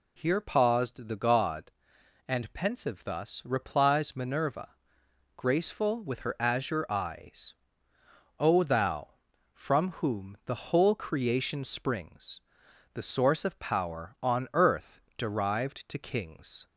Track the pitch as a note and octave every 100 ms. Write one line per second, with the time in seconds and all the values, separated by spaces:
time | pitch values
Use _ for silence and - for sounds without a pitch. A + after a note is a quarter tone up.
0 | _ - D#3+ G3 - D3 B2 A#2+ B2 -
1 | A2 G#2+ A#2 A#2 F#2 D#2 - _ _ _
2 | _ _ - C3 A#2 - G3 A#3+ - G2
3 | - E2+ G2 - B2+ B2+ - C#3+ C#3 D3
4 | D3+ C3 B2+ C#3+ D#3 - - _ _ _
5 | _ _ _ - B2+ D3 - - G#3 A#3
6 | F#3 B2 A2+ - A#2 B2+ - D#3 - G2+
7 | F2 D#2+ - - - _ _ _ _ _
8 | _ - _ _ D3+ F3 D#3 A#2+ G2 D2+
9 | - _ _ _ _ _ - D3 F#3 -
10 | D3+ G#2+ F#2+ G2+ - A#2+ - E3+ G3 G#3+
11 | - D3 A#2+ B2+ - C#3+ C3+ - - A2
12 | - G2 - - _ _ _ - _ -
13 | - - B2+ D#3 F#3+ - - G#2 F2 E2
14 | E2+ - B2+ B2 C3 D#3 F3 D#2+ - -
15 | _ - A2 G#2 G2+ G#2+ C3+ - - -
16 | - A#2+ E2 D#2 - - -